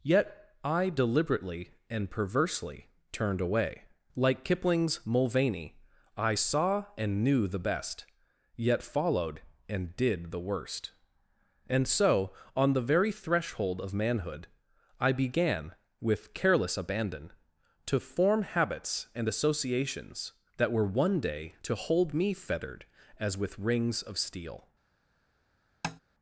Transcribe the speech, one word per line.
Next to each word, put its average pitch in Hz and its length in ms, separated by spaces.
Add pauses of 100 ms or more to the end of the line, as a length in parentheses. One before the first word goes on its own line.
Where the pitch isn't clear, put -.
Yet - 600
I 175 260
deliberately 120 800 (180)
and 107 200
perversely 101 800 (240)
turned 98 300
away. 95 440 (300)
Like 131 280
Kipling's 170 640
Mulvaney, 117 760 (360)
I 110 180
saw 190 520 (120)
and 104 260
knew 127 240
the 92 120
best, 92 460 (500)
yet 117 260
followed 98 600 (260)
and 92 280
did 87 360
the 87 80
worst. 92 520 (760)
And 131 200
so, 110 440 (240)
on 135 180
the 131 80
very 170 300
threshold 113 680
of 95 140
manhood, 101 540 (520)
I 131 120
began, 127 640 (260)
with 110 320
careless 151 440
abandon, 92 540 (540)
to 131 140
form 208 420
habits - 720
and 113 140
associations 131 1040 (260)
that 113 140
were 110 140
one 147 340
day 80 420
to 120 140
hold 165 380
me 185 200
fettered 76 520 (320)
as 98 200
with 98 220
rings 117 420
of 98 160
steel. 82 520 (1500)